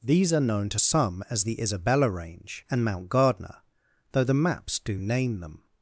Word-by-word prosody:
These 165 +7 +3
are 155 - +3
known 105 -5 -1
to 105 +1 -2
some 105 - +2
as 115 -5 +1
the 115 +1 -5
Isabella 115 +6 +2
Range 90 +2 -11
and 120 -3 0
Mount 90 -5 -5
Gardner, 130 0 +1 0.5
though 130 - +3
the 135 - +1
maps 155 +2 0
do 105 -4 -6
name 115 +2 -2
them. 80 -3 -16
115 Hz, 185 wpm, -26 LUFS, 100-135 Hz, 0.5 s, These